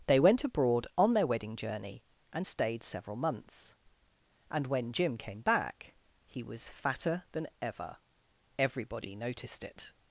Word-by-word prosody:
They 135 Hz, -, +8 dB
went 205 Hz, -, +8 dB
abroad 125 Hz, -, +2 dB
on 205 Hz, +6 st, +7 dB
their 215 Hz, -, +4 dB
wedding 110 Hz, -2 st, -2 dB
journey, 105 Hz, -3 st, -7 dB, 0.3 s
and -, -, +2 dB
stayed 115 Hz, +1 st, +4 dB
several -, -, 0 dB
months. -, -, -3 dB, 0.7 s
And 150 Hz, -2 st, -1 dB
when 125 Hz, -3 st, -2 dB
Jim 150 Hz, -4 st, +1 dB
came 105 Hz, 0 st, -11 dB
back -, -, +1 dB, 0.4 s
he 125 Hz, -, -8 dB
was 115 Hz, +1 st, -4 dB
fatter 165 Hz, +6 st, 0 dB
than 160 Hz, -1 st, -5 dB
ever. -, -, -7 dB, 0.6 s
Everybody 120 Hz, -6 st, -2 dB
noticed 120 Hz, +3 st, -3 dB
it. -, -, -5 dB
125 Hz, 140 wpm, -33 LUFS, 115-155 Hz, 0.7 s, They